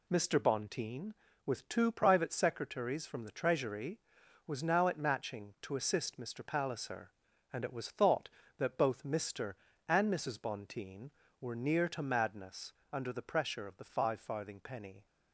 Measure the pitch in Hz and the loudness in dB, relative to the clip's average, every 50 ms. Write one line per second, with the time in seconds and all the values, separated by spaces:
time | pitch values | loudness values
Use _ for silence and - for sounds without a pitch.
0 | _ _ 175 170 - - - 143 107 131 110 107 107 104 - - 113 110 120 139 | _ _ 0 0 2 4 2 6 6 6 4 4 0 -6 -6 -6 -6 -4 -6 -6
1 | 180 214 214 _ _ _ _ _ _ - 131 - - _ - 233 233 233 220 - | -8 -8 -10 _ _ _ _ _ _ -2 -2 -2 -2 _ 2 4 4 4 4 6
2 | - 202 190 180 165 - - - - 170 - - 147 - - 156 120 120 135 156 | 8 8 8 8 4 0 0 2 2 2 2 0 -8 -6 -4 -4 -2 -2 -2 -4
3 | - - - 127 113 107 _ - - 170 175 143 131 110 104 104 113 156 220 _ | -6 -8 -8 -8 -8 -8 _ 0 2 2 2 2 0 -4 -4 -4 -6 -6 -8 _
4 | _ _ _ - - - - - _ - 151 127 151 165 165 175 180 180 165 151 | _ _ _ -20 -20 -20 -20 -18 _ -6 -6 -4 0 2 4 4 4 4 2 0
5 | 151 151 139 131 - - - 110 101 104 - _ - - 143 131 - - - 170 | 0 0 0 0 -2 -8 -8 -10 -12 -14 -16 _ -6 -4 -4 -2 0 0 0 0
6 | - - - - 120 - - - - - - 147 139 135 120 110 - - 95 92 | 0 -4 -8 -10 -10 -10 -10 -10 -8 -2 -2 -2 0 0 -4 -6 -6 -8 -8 -10
7 | 95 - _ _ _ _ _ _ _ _ - 127 117 117 127 117 110 - - - | -10 -18 _ _ _ _ _ _ _ _ -4 -4 -4 -4 -4 -6 -8 -8 2 4
8 | 208 185 131 - - - _ - _ - _ - 139 123 - - 151 135 123 - | 6 6 6 4 0 -12 _ -20 _ -20 _ -2 -2 -2 2 4 4 4 4 -2
9 | - 139 143 165 - - - - 117 101 95 _ _ _ _ _ _ - 160 190 | -4 -2 -2 -2 -2 -4 -4 -4 -6 -6 -6 _ _ _ _ _ _ 2 4 4
10 | 214 214 190 160 - 139 110 - - 113 104 101 101 - - 123 101 95 95 98 | 4 2 0 0 -2 -6 -6 -4 -4 -4 -4 -4 -8 -8 -8 -8 -8 -8 -10 -14
11 | 117 147 _ _ _ _ _ _ 131 123 117 117 123 143 160 170 175 165 - - | -14 -16 _ _ _ _ _ _ -6 -6 -4 -2 0 2 2 2 2 0 -2 -6
12 | 147 135 127 120 113 107 98 104 95 95 - - - - _ _ _ _ - 139 | -2 0 2 2 2 2 0 -8 -12 -12 -12 -14 -14 -14 _ _ _ _ -6 -4
13 | 127 123 117 120 - - - 160 139 - - 123 104 98 92 - - - - 135 | -4 -4 -4 -6 -8 0 0 0 0 0 -6 -6 -8 -10 -12 -14 -20 -6 -2 0
14 | 117 113 113 104 - - 113 107 104 98 101 98 _ - 131 117 104 98 95 101 | 0 0 0 -4 -6 -6 -6 -4 -4 -8 -12 -14 _ -10 -10 -10 -10 -12 -16 -18
15 | _ _ _ _ _ _ | _ _ _ _ _ _